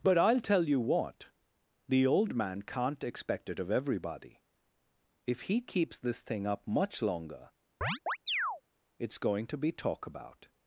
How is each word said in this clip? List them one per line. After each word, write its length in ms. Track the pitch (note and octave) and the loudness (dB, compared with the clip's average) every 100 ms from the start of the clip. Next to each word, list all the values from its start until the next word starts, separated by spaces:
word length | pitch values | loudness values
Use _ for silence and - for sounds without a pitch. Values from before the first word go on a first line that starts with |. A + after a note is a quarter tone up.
"But 140 | F#3+ E3+ | 4 4
I'll 220 | F#3+ B3+ | 4 4
tell 280 | - G3+ D#3+ | 2 2 4
you 120 | C3+ | 2
what: 480 | A#2 E3 D#2 - - _ _ _ _ _ - | 2 0 -2 -10 -20 _ _ _ _ _ 0
the 200 | C3 C3 | 4 6
old 260 | D#3+ G#3+ | 4 4
man 280 | B2+ G2 F#2+ | 0 -2 -4
can't 400 | - C3 B2+ D3 | -6 -2 -2 -2
expect 460 | B2 - - G2 - | -6 -6 -2 -4 -2
it 100 | F2 | -6
of 100 | F2+ | 0
everybody. 720 | A2+ C#3+ G2+ E2 D2+ A#1 _ _ _ _ _ _ _ _ _ - | 0 2 -2 -2 -8 -12 _ _ _ _ _ _ _ _ _ -4
If 140 | B2+ | -4
he 200 | - A3+ | 0 -2
keeps 380 | - - - - | 0 0 0 0
this 220 | A#2+ A#2 | -2 -2
thing 260 | - G#2+ G2+ | -4 -2 0
up 180 | G2+ - | -2 0
much 340 | A#2 G3 - | 0 0 0
longer, 500 | G#2+ F2 D#2+ C2+ B1 _ _ _ - G3 - - - - C6+ F5 _ _ _ _ | 0 -2 -6 -12 -16 _ _ _ -4 -4 -4 -4 -2 -2 -2 -6 _ _ _ _
it's 200 | A#2 - | -6 0
going 280 | A2+ G2+ A2+ | 0 0 -4
to 80 | C3+ | -2
be 160 | D3+ | -4
talk 340 | - - E2 - | -2 -4 -4 -8
about. 400 | D2 - - - _ | -12 -14 -18 -20 _